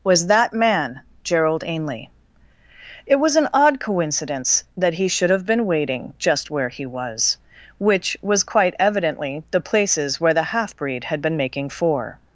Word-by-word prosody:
Was 180 -3 +4
that 220 +4 +4
man 200 - 0 0.2
Gerald 160 -2 +1
Ainley? 155 -8 -6 1.0
It 275 - +4
was 310 +2 +2
an 315 -3 +3
odd 285 0 +5
coincidence 150 -9 0
that 180 -3 0
he 190 +2 0
should 180 -1 +1
have 190 0 +2
been 225 +1 +1
waiting 145 -7 -2
just 140 - 0
where 140 -5 -2
he 130 +2 -10
was, 125 -4 -1 0.4
which 200 -2 +1
was 200 -1 +2
quite 190 -5 +2
evidently 155 -7 -1
the 185 - +1
places 160 -10 +1
where 165 -1 +3
the 165 - +2
half 215 +6 -3
breed 130 -4 -6
had 150 +4 -4
been 160 +1 -1
making 140 0 -3
for. 160 0 -2
165 Hz, 165 wpm, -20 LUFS, 145-200 Hz, 1.0 s, odd